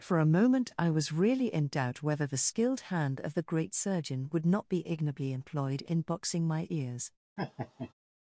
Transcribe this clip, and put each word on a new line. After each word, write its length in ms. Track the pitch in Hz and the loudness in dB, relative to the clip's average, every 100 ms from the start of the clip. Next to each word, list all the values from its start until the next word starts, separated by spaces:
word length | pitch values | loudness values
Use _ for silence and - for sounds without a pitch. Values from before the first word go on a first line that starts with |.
For 160 | - 170 | 2 4
a 80 | |
moment, 480 | 156 170 247 262 240 - | 6 6 6 4 0 0
I 100 | 170 | 2
was 220 | 156 147 | 2 0
really 420 | 151 202 262 247 | 2 2 2 0
in 140 | - 143 | 0 0
doubt 340 | 147 123 123 | 0 -2 -2
whether 240 | 147 147 | -2 0
the 120 | 143 131 | 0 0
skilled 520 | - - 240 262 - | -2 0 0 0 -2
hand 300 | 180 143 131 | 0 0 -2
of 160 | 160 | -2
the 80 | 160 | -4
great 320 | 160 160 98 | -2 -2 -2
surgeon 540 | - 202 185 147 131 139 | -4 -2 -2 -2 -4 -2
would 160 | 165 165 | 0 2
not 200 | 202 - | 2 0
be 140 | 180 - | -4 -2
ignobly 440 | 160 151 139 135 | -2 -2 -2 -4
employed 520 | 131 - 147 135 135 | -4 -4 -4 -2 -4
in 180 | - 165 | 0 -2
boxing 460 | 156 165 - 175 165 | 0 -4 -2 -2 0
my 180 | 156 - | -2 -2
ears. 400 | 165 127 123 - _ _ - 151 - - _ - _ _ _ | -4 -4 -6 -10 _ _ -10 -10 -8 -12 _ -14 _ _ _